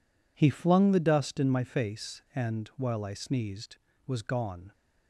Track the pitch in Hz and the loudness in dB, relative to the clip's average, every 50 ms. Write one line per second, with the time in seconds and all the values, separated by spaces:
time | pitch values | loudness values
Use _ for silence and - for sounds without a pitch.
0 | _ _ _ _ _ _ _ - 156 143 - - - 170 175 190 202 196 190 185 | _ _ _ _ _ _ _ 4 4 4 4 2 2 4 6 6 6 6 4 4
1 | 156 160 151 147 135 - - 147 139 135 131 127 123 - - 147 120 101 107 - | 4 4 4 4 2 -2 -2 -2 0 2 2 0 -2 -2 -2 -2 -2 -2 -6 -10
2 | - - - - _ _ _ 135 120 113 113 110 107 - _ - 127 123 117 107 | -12 -14 -14 -16 _ _ _ -6 -4 -4 -4 -6 -6 -10 _ -6 -4 -4 -4 -4
3 | 104 98 101 - - - 139 127 110 101 95 101 - - - _ _ _ _ _ | -6 -8 -8 -12 -6 -4 -2 -2 -2 -4 -8 -12 -14 -18 -20 _ _ _ _ _
4 | _ - 131 113 - - 135 123 113 101 90 87 87 104 _ _ _ _ _ _ | _ -6 -6 -6 -4 -4 -4 -4 -4 -4 -8 -10 -16 -18 _ _ _ _ _ _
5 | _ | _